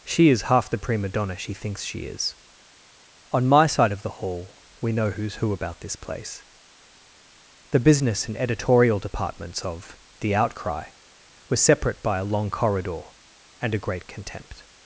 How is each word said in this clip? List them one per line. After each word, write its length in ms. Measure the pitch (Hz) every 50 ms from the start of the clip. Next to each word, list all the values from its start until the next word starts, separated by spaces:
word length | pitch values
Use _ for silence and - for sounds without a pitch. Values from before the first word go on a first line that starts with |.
| _
She 260 | - - - 165 151
is 140 | 127 107 -
half 260 | - 131 127 - -
the 80 | -
prima 320 | 110 - - 117 107 101 95
donna 280 | 92 107 104 95 92
she 160 | 92 - - 101
thinks 300 | - - 104 101 - -
she 160 | - - 92
is. 360 | - - - - - - - _ - - - - - - - - - - - _ - _ _ - _ _
On 160 | - 131 127
my 200 | 131 139 147 160
side 240 | 151 - - 123 107
of 100 | 101 98
the 80 | - 101
hall 540 | - - - 95 90 87 90 98 - - _ - - -
we 100 | - 117
know 200 | 113 113 110 104
who's 240 | 101 107 107 104 -
who 180 | - 120 107 101
about 280 | 90 87 87 82 -
this 140 | - 104 -
place." 480 | - - - 85 85 - - - - - _ _ _ _ _ _ _ _ _ _ _ _ _ _ _ _ _ _ _ _ _ _ _ _ _
The 80 | - 131
business 480 | 120 151 151 139 139 120 104 - -
and 80 | - 107
editorial 640 | - 127 120 117 - - - 127 120 123 120 107 98
departments 640 | - 101 - - 101 82 - - 92 87 87 - -
of 340 | 95 85 85 - - - - - _ - -
"The 160 | - 104 98
Outcry" 560 | 104 117 120 - - - 104 76 78 85 - - - _ - _ _ _ _ - - - -
were 60 | 131
separate 460 | 113 - - 147 - - 123 104 - -
by 140 | 113 98
a 60 | 92 98
long 260 | 104 107 104 107 98
corridor 540 | - - 123 110 101 95 87 95 85 78 - - - _ _ _ _ _ - - _ -
and 140 | - 117 104
a 40 | 101
great 280 | - - 92 90 -
contempt. 560 | - - - 98 - - - - - - - - - - - -